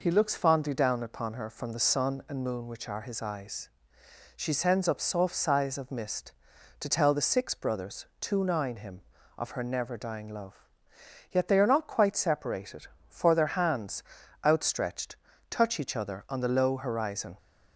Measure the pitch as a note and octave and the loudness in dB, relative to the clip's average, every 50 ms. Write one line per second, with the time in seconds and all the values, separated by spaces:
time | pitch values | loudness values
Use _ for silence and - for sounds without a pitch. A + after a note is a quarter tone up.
0 | - F3 E3+ G3+ G#3+ - - - - E3 D#3+ D#3 C#3+ D3+ C#3 C#3 C#3 B2+ B2+ A#2+ | 2 4 4 4 2 2 -2 2 4 4 4 4 2 -2 0 2 2 2 2 0
1 | A#2+ A2+ - - A#2+ A2 A2 B2 A2+ A2 - - C3+ A#2 A2+ A#2 - - - C3+ | -4 -8 -6 -6 -6 -6 -4 -6 -8 -8 -8 -8 -8 -6 -4 -2 0 0 2 2
2 | B2+ C3+ C3+ C3+ - - C#3+ C3 B2+ B2+ B2 A#2+ A#2+ A#2+ A#2 - - - G2+ A2 | 0 0 -2 -4 -8 -8 -6 -4 -2 -2 -4 -4 -6 -8 -10 -10 -8 -6 -6 -6
3 | G#2+ B2 A2+ - A2+ G#2+ G#2 G2+ G2 G2 - - - _ _ _ _ _ _ _ | -6 -8 -8 -6 -6 -6 -6 -8 -10 -10 -12 -12 -12 _ _ _ _ _ _ _
4 | - - - - - - _ - - - D3 - - F3+ F#3 F#3+ F#3 F3 D3 - | -20 -20 -20 -20 -20 -20 _ -8 -4 -4 -4 0 2 2 2 4 2 0 0 0
5 | - - - F3 F3+ F3 - - - E3+ C#3+ C#3+ C#3 C3+ C3+ C#3+ C3 - C3+ A#2+ | -4 -2 0 2 0 0 0 -2 0 2 2 2 2 0 -4 -8 -8 -6 -6 -6
6 | G#2+ - - - _ - _ _ _ _ _ - - - - _ - D3 - E3 | -4 -6 -8 -10 _ -14 _ _ _ _ _ -20 -20 -20 -16 _ -4 -4 2 4
7 | D#3 C#3+ D3 C#3 - - - B3+ B3+ - - _ - B2+ A2 F#2+ F#2 - - - | 4 4 4 4 0 2 2 0 0 0 -10 _ 0 -2 0 0 -2 -8 -8 -12
8 | - _ _ _ - - G#3 G3 F#3+ F#3 F3 D#3+ C#3+ C3 A#2 G#2 G#2 G#2 F#2 F2+ | -14 _ _ _ -4 -2 0 0 2 2 2 0 0 -2 -4 -6 -8 -10 -10 -12
9 | - - _ _ _ _ _ - A#2+ - - C3 A#2+ B2 B2+ B2+ A#2+ A#2 B2 G#2+ | -16 -20 _ _ _ _ _ -8 -8 -6 -4 -6 -4 -2 -2 -2 -2 -4 -6 -8
10 | - A#2 A2 G#2+ G#2+ G#2+ G#2+ G#2 G2+ F#2+ - - _ _ _ _ _ _ _ - | -6 -6 -6 -6 -8 -8 -8 -8 -8 -10 -14 -20 _ _ _ _ _ _ _ -20
11 | - - - - - _ - G#3+ G#3 - G3+ F#3+ G3+ G#3+ C4 D#4+ - - - - | -20 -20 -20 -20 -20 _ 0 0 2 4 6 6 6 6 6 2 2 0 2 4
12 | G#3 G3+ - - - F3+ D3+ - - B2+ G#2+ G2 G2+ - - - - - - _ | 4 4 2 0 0 0 0 0 0 -4 -4 -4 -6 -10 -14 -16 -16 -18 -20 _
13 | - _ - - - E3+ E3 D#3+ D3+ D3 - F#3 F3 E3 C#3+ A#2 G#2 G2 - - | -20 _ -10 2 4 6 6 6 4 2 2 0 0 2 0 0 -4 -8 -10 -12
14 | _ - - - - - - _ - D3 D#3+ D#3 - - - - G2+ F2 - - | _ -16 -20 -20 -20 -20 -20 _ 4 4 4 4 2 -4 -2 -2 -4 -4 -4 -8
15 | - _ - _ _ _ _ _ _ _ - - A#3 A3+ - - C3+ - - B2 | -12 _ -14 _ _ _ _ _ _ _ 2 2 2 2 2 -6 -4 -4 -4 -4
16 | G#2 G#2 F#2+ G2 - - C3+ B2+ B2 B2 B2 C3 C3 C3 C3+ B2+ C3+ C3 A2+ A#2 | -4 -4 -6 -8 -6 -6 -4 -2 0 2 2 4 4 2 0 -2 -4 -4 -2 -2
17 | A2 G#2 G2+ - - F#2 F2 - _ _ _ _ _ _ _ | -2 -4 -4 -6 -10 -10 -12 -16 _ _ _ _ _ _ _